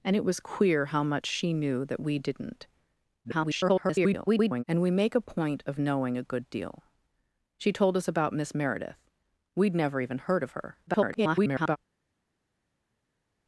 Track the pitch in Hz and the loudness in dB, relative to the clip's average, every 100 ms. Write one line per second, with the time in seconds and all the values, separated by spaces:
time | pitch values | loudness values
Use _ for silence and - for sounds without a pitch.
0 | - 208 185 175 - - 202 151 143 147 | 2 0 0 -2 -6 2 4 4 2 0
1 | 147 147 - - 175 160 147 127 139 - | 0 -2 -4 -4 -2 0 0 -2 -4 -4
2 | 151 147 139 - - - - _ _ _ | -2 -2 -4 -6 -10 -12 -20 _ _ _
3 | _ _ 117 131 156 - 185 185 185 160 | _ _ -4 -2 -2 0 2 2 2 2
4 | 180 196 - 220 220 123 123 165 180 185 | 2 2 2 2 2 0 0 2 2 2
5 | 220 247 - - 156 143 - 139 143 139 | 2 0 -2 -2 -2 -2 -6 -2 0 0
6 | 127 123 127 127 123 113 87 - _ _ | 0 -4 -4 -6 -6 -8 -8 -12 _ _
7 | _ _ _ _ _ _ 208 190 190 185 | _ _ _ _ _ _ -2 4 2 2
8 | 180 170 151 151 147 147 139 110 - - | 0 0 0 -2 -4 -2 -2 -2 -6 -12
9 | _ _ _ _ _ - 202 170 147 139 | _ _ _ _ _ 0 2 2 0 0
10 | 127 131 - 185 135 - - - - 190 | -4 -6 -2 -2 -2 -8 -14 -18 -2 0
11 | 147 - 196 165 202 135 160 151 _ _ | 0 0 0 2 2 2 0 -2 _ _
12 | _ _ _ _ _ _ _ _ _ _ | _ _ _ _ _ _ _ _ _ _
13 | _ _ _ _ | _ _ _ _